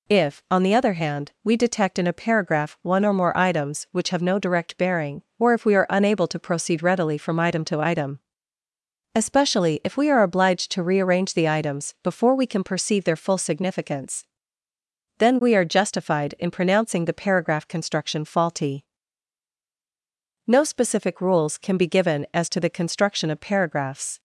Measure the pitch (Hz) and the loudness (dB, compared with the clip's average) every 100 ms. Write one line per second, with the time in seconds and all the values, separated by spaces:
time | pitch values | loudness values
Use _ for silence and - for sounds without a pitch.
0 | _ 208 147 - _ 185 190 220 247 170 | _ 2 2 -4 _ 0 4 2 2 -2
1 | 151 147 147 _ 208 233 240 - 190 - | -4 -4 -8 _ 0 2 0 0 -2 0
2 | 180 165 - 226 175 156 151 - 165 185 | -2 -2 0 0 0 -2 -2 -8 -2 0
3 | 208 196 175 - 185 165 143 156 - 175 | 2 2 0 2 0 0 -4 -8 -6 -4
4 | - 180 175 202 190 175 165 - 180 175 | -2 -2 0 0 0 -2 -4 -4 -2 0
5 | 147 143 _ _ 233 233 220 202 - 196 | -4 -8 _ _ 2 2 4 4 4 2
6 | 202 208 170 170 - 165 - 165 175 185 | 2 2 -2 -4 -4 -4 -2 0 0 0
7 | 160 151 - 165 170 170 156 156 156 165 | 0 -2 -2 0 0 -2 -4 -2 -2 -2
8 | 139 143 _ _ _ _ _ _ _ _ | -4 -8 _ _ _ _ _ _ _ _
9 | _ 226 - 269 285 220 170 151 185 - | _ -4 2 2 2 2 0 0 -4 -2
10 | 294 269 190 180 185 180 - - 170 190 | 2 4 2 4 2 2 -2 -4 0 0
11 | 185 180 190 - 160 156 151 143 - _ | 2 0 0 0 0 0 -2 -6 -10 _
12 | 185 - 233 269 254 202 185 180 - 208 | -6 2 2 2 0 -2 -4 -6 0 0
13 | 180 160 - 190 - 160 185 190 - 143 | 0 -2 -2 -2 -2 -2 -2 -4 -6 -8
14 | 131 - - _ _ _ _ _ _ _ | -8 -12 -14 _ _ _ _ _ _ _
15 | _ _ 226 254 240 208 170 185 202 180 | _ _ 2 4 4 4 4 2 0 -4
16 | - 151 147 - 175 - 180 202 226 180 | -2 -2 -2 -4 -6 -2 2 2 0 -2
17 | 165 - 202 185 156 151 - 165 - 156 | -4 -4 0 0 0 -4 -4 -8 -4 -4
18 | - 156 156 180 170 - 147 139 _ _ | -4 -6 -2 -2 -2 -2 -6 -6 _ _
19 | _ _ _ _ _ _ _ _ _ _ | _ _ _ _ _ _ _ _ _ _
20 | _ _ _ _ - 247 302 - 240 208 | _ _ _ _ 2 2 2 -2 -2 0
21 | 190 - 185 180 151 - - 185 170 190 | -4 -2 0 2 0 -4 -4 0 2 2
22 | 175 147 143 170 170 180 165 - 170 - | 2 -2 -2 -4 -2 -2 -2 -2 -6 0
23 | 202 - 160 151 - 202 170 147 135 139 | 0 0 -4 -6 -2 -2 0 -2 -6 -8
24 | - - | -12 -10